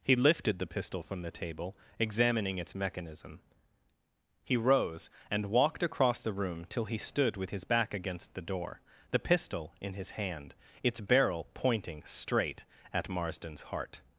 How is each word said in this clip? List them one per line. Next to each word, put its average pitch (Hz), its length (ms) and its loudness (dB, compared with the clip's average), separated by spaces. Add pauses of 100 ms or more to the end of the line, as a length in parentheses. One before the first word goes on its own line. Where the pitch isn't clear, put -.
He 131 120 6
lifted 123 440 4
the 92 80 -2
pistol 92 360 -4
from 92 180 -4
the 85 100 -4
table, 85 460 -6 (220)
examining 110 580 2
its 90 160 -6
mechanism. 85 680 -6 (1000)
He 127 140 0
rose 113 520 2 (200)
and 104 160 0
walked 123 380 4
across 131 380 2
the 107 120 -2
room 90 320 -2
till 117 200 -2
he 107 120 -4
stood 120 400 0
with 95 140 -2
his 92 120 -4
back 117 300 2
against 92 400 -6
the 92 80 -6
door, 85 400 -6 (300)
the 123 80 2
pistol 95 600 0
in 98 140 -4
his 95 180 -6
hand, 80 440 -6 (280)
its 120 180 0
barrel 104 540 2
pointing 104 500 0
straight - 600 -2 (280)
at 90 160 0
Marsden's 82 540 -4
heart. - 380 -6 (200)